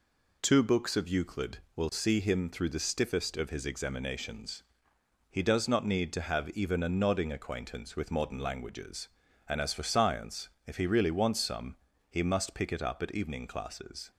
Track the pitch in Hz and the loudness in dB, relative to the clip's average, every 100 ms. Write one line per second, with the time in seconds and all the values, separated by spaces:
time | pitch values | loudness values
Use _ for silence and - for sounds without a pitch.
0 | _ _ _ _ - 139 113 120 - 107 | _ _ _ _ 6 6 8 4 4 -2
1 | 85 92 85 - 67 - - - 80 - | 2 0 0 -4 -6 -8 -12 -2 -2 0
2 | 110 110 98 92 85 - 87 76 - - | 2 4 4 2 0 0 0 0 -2 -2
3 | 120 90 - - 78 78 69 67 67 64 | 0 0 -2 -4 -4 -4 -4 -4 -4 -4
4 | 65 65 - 57 - - _ _ _ _ | -4 -6 -8 -10 -12 -12 _ _ _ _
5 | _ _ _ 95 95 113 117 117 104 92 | _ _ _ 0 4 4 4 2 4 2
6 | 85 - 80 78 76 104 92 90 85 92 | 2 -2 0 0 0 -4 0 2 2 4
7 | 101 95 80 69 - 62 - 64 57 - | 4 4 0 -4 -6 -8 -8 -10 -8 -6
8 | 76 80 76 65 67 65 60 - - - | -2 0 0 -2 -4 -4 -8 -10 -12 -12
9 | - _ _ _ - 76 73 - - 117 | -14 _ _ _ -4 -2 -2 -2 0 4
10 | 107 62 55 - - _ - 82 90 113 | 4 0 -6 -12 -14 _ -12 -2 2 4
11 | 90 87 113 107 - 58 65 - _ _ | 4 4 2 2 -2 -4 -8 -12 _ _
12 | _ 85 87 92 - - 95 85 64 65 | _ 0 2 2 0 -4 -2 0 -2 -2
13 | 85 104 82 67 60 - 52 - - - | -4 -2 -4 -6 -6 -8 -8 -10 -12 -12
14 | - | -14